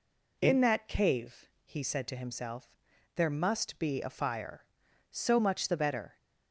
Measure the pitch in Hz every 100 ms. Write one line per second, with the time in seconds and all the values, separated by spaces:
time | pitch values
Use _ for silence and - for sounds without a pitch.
0 | _ _ _ _ - 262 247 220 - -
1 | 196 127 120 - - _ _ 151 131 139
2 | 123 127 123 - 120 120 - _ _ _
3 | _ - 165 147 180 220 - - 160 135
4 | 131 - 139 117 95 151 _ _ _ _
5 | _ - - 240 208 185 - 156 147 127
6 | 90 _ _ _ _